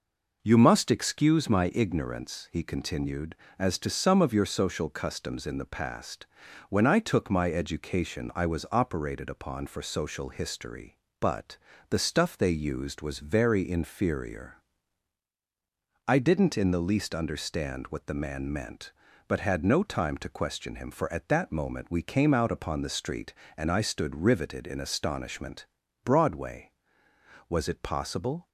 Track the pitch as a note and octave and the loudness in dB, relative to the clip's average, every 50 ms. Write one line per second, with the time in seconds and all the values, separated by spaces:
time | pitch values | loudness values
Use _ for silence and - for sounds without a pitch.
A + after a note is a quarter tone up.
0 | _ _ _ _ _ _ _ _ _ G2+ A#2 A#2 A#2 D3+ G#3 G#3 - - A#2+ - | _ _ _ _ _ _ _ _ _ 8 10 10 12 10 10 6 4 2 0 0
1 | - - - - D3 D3+ D#3+ D#3+ - - A2 F#2 F2+ F2+ - A2+ A#2 E2+ E2+ D#2+ | 0 -6 0 2 4 4 4 4 4 2 2 2 2 2 2 0 -2 0 0 -2
2 | C2 A#1+ A#1+ A#1+ B1+ - - - - _ - E2+ D#2 - - C#2 C2+ - F2 D2 | -2 -2 -6 -8 -8 -10 -12 -14 -14 _ -6 -6 -4 -4 -6 -6 -4 -4 -4 -4
3 | C#2+ C#2+ C#2 C#2 D#2 E2 - _ - - - - F#2+ F#2+ F2+ - - G#2+ - - | -2 -2 -4 -6 -8 -10 -12 _ -20 -20 -8 -2 0 0 0 0 -4 -4 -4 2
4 | - F#3 F#3+ G3 F3 C3 A2 G#2 G2 - - - G2 F2 - - E2+ D2+ _ - | 4 4 6 6 4 4 4 2 2 2 0 0 0 0 0 -4 -4 -4 _ -6
5 | - E2 - - - C#2 B1+ B1 - D#2 C2+ C2+ C2+ _ - - D2+ B1+ A#1+ A#1 | -6 -6 -6 -6 -8 -8 -8 -6 -6 -6 -6 -6 -6 _ -6 -6 -6 -6 -8 -10
6 | A#1+ - - _ - _ _ - - - - - - _ F#2+ G2+ A2 C3+ F#3 A3+ | -14 -16 -16 _ -18 _ _ -20 -20 -20 -20 -20 -10 _ 2 4 6 6 6 4
7 | A3 - - A#2 - - G2 F2+ F2+ F2 D#2 F2 D#2+ - E2 - - - - F2+ | 2 2 0 0 2 2 2 2 2 2 0 -2 -2 -2 -6 -8 -6 -2 -2 -2
8 | E2 - - C2 B1 A#1 - - F2 E2 E2 D2 - - - A#2 B2+ - - E2 | -2 -2 -6 -8 -10 -8 -4 -2 0 0 0 -2 -4 -2 0 0 0 0 -2 -4
9 | D2 C#2+ C#2 C2+ C2+ B1+ C2+ _ - - C2+ C2+ C#2+ - - D#2 - - - - | -4 -4 -6 -8 -8 -12 -12 _ -10 -10 -8 -8 -8 -8 -10 -10 -10 -6 -4 -4
10 | D2+ C#2+ - - C#2 C2+ - - E2+ - - - - A#1 A#1 - - - _ _ | -4 -4 -6 -8 -8 -10 -6 -8 -6 -6 -6 -10 -10 -12 -12 -14 -16 -20 _ _
11 | _ _ _ _ - F#2+ C2+ G#1 - - - _ _ - - - _ _ - G2 | _ _ _ _ 0 0 0 -2 -10 -16 -20 _ _ -20 -20 -20 _ _ 0 0
12 | - - - E3 E3+ F3 - _ G#2+ F#2 E2+ D2+ D2+ D2 C2 B1+ C2+ C#2 - - | 0 2 2 2 2 2 2 _ 2 2 2 2 -2 -2 -2 -4 -6 -8 -8 -8
13 | - D2+ C#2+ - C#2+ D2 A2 G#2+ A#2 A#2+ A2 G2 F2 - F2+ E2+ E2 - - - | -8 -8 -8 -8 -6 0 2 4 4 4 4 2 2 0 -2 -2 -2 -4 -2 -2
14 | G#2 E2+ D2+ C2+ B1 A1 A1 A1 B1 - - _ _ _ _ _ _ _ _ _ | 0 0 0 -2 -6 -8 -12 -14 -14 -16 -20 _ _ _ _ _ _ _ _ _
15 | _ _ _ _ _ _ _ _ _ _ _ _ _ _ _ _ _ _ _ _ | _ _ _ _ _ _ _ _ _ _ _ _ _ _ _ _ _ _ _ _
16 | _ - B2+ C#3 A#2+ D3+ F#3 F3+ G3+ E3 - A2+ G2 F#2 F2+ F2 E2+ F2+ G#2+ G2+ | _ 2 2 4 6 4 6 6 4 4 4 2 2 2 2 2 2 2 0 0
17 | - - - E2 E2 D2+ D#2 D2 - - - E2+ D2+ C2+ C2 C2 - - D#2+ D2 | 0 -2 -4 -4 -4 -4 -4 -6 -8 -6 -4 -4 -4 -4 -6 -8 -8 -8 -10 -8
18 | _ - D#2 C#2+ D2 C#2 C#2 C2+ C2+ C#2 D2+ C#2+ B1 A1+ - - - - _ _ | _ -6 -4 -4 -4 -4 -6 -6 -4 -4 -4 -6 -6 -10 -14 -16 -18 -18 _ _
19 | _ _ _ _ _ _ G2+ F#2 - G#2 F#2 E2+ D2+ G2 B2 E3+ G#3 - - - | _ _ _ _ _ _ -2 0 2 2 2 4 4 4 4 4 2 0 -2 0
20 | F2 D2+ C#2 - - - _ - E2 C#2+ - - - B1 A1+ B1 B1+ B1+ - - | 0 0 -2 -4 -8 -12 _ -4 -4 -4 -4 -8 -10 -10 -10 -10 -10 -12 -6 -6
21 | - - E2 E2+ _ - D3 E3 F#3 - - D#2 D2 C2 B1 B1+ - - - - | -6 -4 -4 -6 _ 0 0 0 0 -2 -4 -4 -4 -4 -6 -8 -6 -4 -4 -4
22 | - - - C3+ C#3+ D3+ C#3 A#2+ A#2 - - - - - D#2 D2 C#2 C#2+ - - | -4 0 0 4 4 4 4 4 2 0 -2 -4 -4 -4 -4 -2 -4 -4 -6 -6
23 | - - C#2 A1+ A1+ - - - - - - - D#2 E2 F2 G#2 A#2 - - - | -6 -6 -6 -6 -8 -12 -18 -20 -20 -18 -8 -4 -2 0 0 0 -2 -2 -2 -4
24 | F2 C#2+ C#2 D2 E2+ A2+ B2+ E2+ D2+ - C#2+ B1+ A#1+ - D2+ C#2 C#2 - - - | -4 -4 -4 2 4 4 4 4 0 -8 -8 -12 -10 -8 -8 -8 -6 -6 -6 -4
25 | - E2+ C#2+ C2+ B1+ - - - - C2 - - - _ _ _ _ _ _ _ | -2 -4 -4 -4 -6 -10 -10 -10 -10 -10 -12 -14 -20 _ _ _ _ _ _ _
26 | _ A#2+ B2+ D#3+ E3 B2+ E2 C#2 C2+ B1 B1 C2 - _ _ _ _ _ _ _ | _ 2 4 4 4 2 -2 -6 -10 -10 -12 -14 -18 _ _ _ _ _ _ _
27 | _ _ _ _ _ _ - - _ _ F2 E2 D2+ - D#2 _ - - D#2+ C#2 | _ _ _ _ _ _ -20 -20 _ _ -2 0 0 -2 -6 _ -4 -4 -2 -2
28 | C#2+ - - F#2+ F2 B2 D3 F3 - _ | -2 -4 -6 -4 -4 -4 -6 -6 -8 _